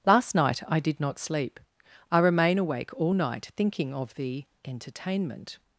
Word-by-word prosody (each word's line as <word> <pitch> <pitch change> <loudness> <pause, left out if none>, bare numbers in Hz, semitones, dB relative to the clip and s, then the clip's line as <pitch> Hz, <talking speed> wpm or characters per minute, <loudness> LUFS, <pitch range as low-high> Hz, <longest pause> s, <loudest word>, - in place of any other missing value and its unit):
Last 215 +6 +6
night 160 -7 +3
I 160 - +2
did 155 -1 -2
not 140 -2 -3
sleep. 150 -6 -4 0.5
I 170 - +7
remain 170 0 +5
awake 175 -7 -2
all 165 +2 +1
night 180 -5 -1
thinking 180 -10 -1
of 130 -4 -7
the 135 +1 -6 0.2
"entertainment." 180 +8 -6
160 Hz, 155 wpm, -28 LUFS, 140-180 Hz, 0.5 s, I